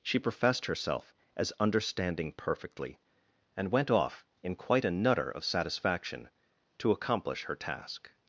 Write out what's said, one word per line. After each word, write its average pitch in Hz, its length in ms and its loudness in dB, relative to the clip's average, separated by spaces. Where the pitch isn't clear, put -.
She - 180 0
professed 123 460 2
herself - 480 -4
as - 220 -2
understanding 92 720 0
perfectly - 680 -6
and 95 160 -2
went 135 200 2
off 92 340 2
in 92 120 -4
quite 127 300 2
a 95 60 2
nutter 90 380 2
of - 160 -8
satisfaction 85 840 -2
to 113 140 4
accomplish 95 520 0
her 73 120 -6
task. - 560 -10